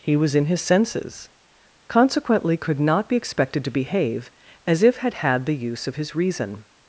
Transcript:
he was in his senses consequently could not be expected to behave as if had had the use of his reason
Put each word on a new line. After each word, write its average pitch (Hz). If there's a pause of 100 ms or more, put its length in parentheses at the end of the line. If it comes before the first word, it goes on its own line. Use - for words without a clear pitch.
he 151
was 151
in 147
his 170
senses - (580)
consequently 226
could 151
not 156
be 247
expected 139
to 139
behave 127 (340)
as 170
if 240
had 247
had 131
the 151
use 120
of 131
his 151
reason 120 (240)